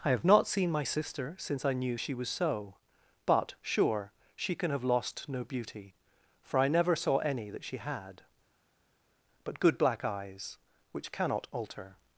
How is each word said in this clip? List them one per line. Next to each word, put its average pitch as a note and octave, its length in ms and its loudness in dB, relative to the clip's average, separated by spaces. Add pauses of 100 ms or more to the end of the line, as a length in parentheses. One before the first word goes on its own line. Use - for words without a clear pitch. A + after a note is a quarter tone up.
I D3+ 60 2
have B2+ 160 2
not G3+ 220 8
seen F3+ 240 0
my D3+ 120 0
sister C#3+ 540 -4
since - 260 -4
I C3+ 100 2
knew B2+ 260 -2
she C3+ 160 -6
was B2 160 -4
so; G#2+ 460 -2 (500)
but, - 380 4
sure, A2 500 0 (220)
she - 200 -4
can E3+ 160 -2
have B2+ 140 0
lost B2 420 0
no B2+ 160 -4
beauty, A2+ 520 -6 (500)
for - 140 2
I C3+ 100 6
never E3+ 260 4
saw C#3 240 2
any B2+ 300 -2
that G#2 160 -8
she B2 140 -8
had, G#2 420 -8 (1200)
but C3+ 160 -8
good D#3+ 180 4
black B2+ 260 2
eyes, G2 540 -6 (340)
which - 200 -10
cannot C#3+ 400 0
alter. G2+ 460 -8 (200)